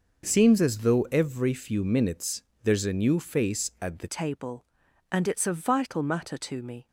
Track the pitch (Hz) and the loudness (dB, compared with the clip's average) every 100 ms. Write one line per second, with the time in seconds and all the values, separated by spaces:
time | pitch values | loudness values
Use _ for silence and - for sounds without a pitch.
0 | _ _ - 202 226 214 156 107 113 123 | _ _ 0 6 6 6 4 2 2 2
1 | - 143 156 127 127 127 - 104 95 123 | 2 0 0 0 -2 -2 -4 -2 2 2
2 | 104 80 - - _ _ 110 104 98 95 | 2 -2 -8 -8 _ _ 0 2 0 0
3 | 113 165 - 151 101 117 - _ 92 85 | 2 0 0 -2 -2 -2 -6 _ -8 -8
4 | 113 - 156 139 123 120 _ _ _ _ | -10 -6 -6 -6 -10 -12 _ _ _ _
5 | _ 185 185 - - 170 196 269 254 165 | _ -2 -2 -2 -4 -2 0 0 0 -2
6 | 143 165 - 147 - 131 123 120 _ | -2 -2 -6 -12 -8 -8 -8 -14 _